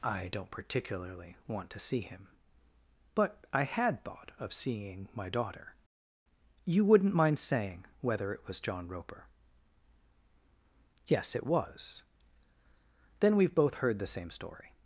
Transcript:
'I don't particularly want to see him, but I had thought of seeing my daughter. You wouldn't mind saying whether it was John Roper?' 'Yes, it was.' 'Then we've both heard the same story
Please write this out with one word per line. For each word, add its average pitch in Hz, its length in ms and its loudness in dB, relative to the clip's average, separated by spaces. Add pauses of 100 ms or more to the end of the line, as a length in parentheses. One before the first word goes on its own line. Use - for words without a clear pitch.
'I 95 260 -4
don't 92 220 -6
particularly 92 840 -6 (100)
want 98 240 -6
to - 80 -12
see 123 220 0
him, 92 280 -14 (840)
but 202 400 0
I 135 100 2
had 220 400 0
thought - 360 -12
of 107 120 -6
seeing 98 640 -4
my 95 160 -6
daughter. 110 460 -4 (920)
You 185 200 4
wouldn't 196 280 8
mind 156 240 6
saying 95 480 -2 (160)
whether 104 320 0
it - 140 -12
was 92 120 -6
John 90 280 -6
Roper?' 90 400 -12 (1800)
'Yes, - 280 0
it - 100 -4
was.' - 560 -4 (1160)
'Then 214 160 6
we've 190 180 6
both 147 220 6
heard 113 240 2
the 98 80 -4
same 87 240 -4
story - 420 -12 (120)